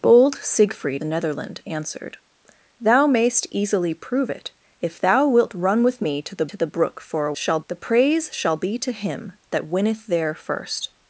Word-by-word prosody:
Bold 255 +4 +8
Siegfried 175 -11 0
the - - -8
Netherland 160 -1 -4
answered, 155 -1 -7 0.6
"Thou 245 +5 +5
mayst 245 -2 +3
easily 200 -5 0
prove 260 +8 -2
it, - - -8 0.3
if - - -5
thou 280 +2 +5
wilt 235 -6 +4
run 190 +5 +2
with 250 0 +2
me 145 -7 -2
to 175 - -10
the 160 - -2
to 155 - -12
the 165 - -1
brook 165 +2 -2
for 150 -2 -3
a 150 - -2
shall. 160 +2 -1
The 175 - -6
praise 275 - +2
shall 160 -1 -1
be 195 +8 -3
to 250 - -2
him 210 -2 -7 0.2
that - - -3
winneth 215 +6 -1
there 165 -4 0
first." - - -5
205 Hz, 185 wpm, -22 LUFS, 160-240 Hz, 0.6 s, Bold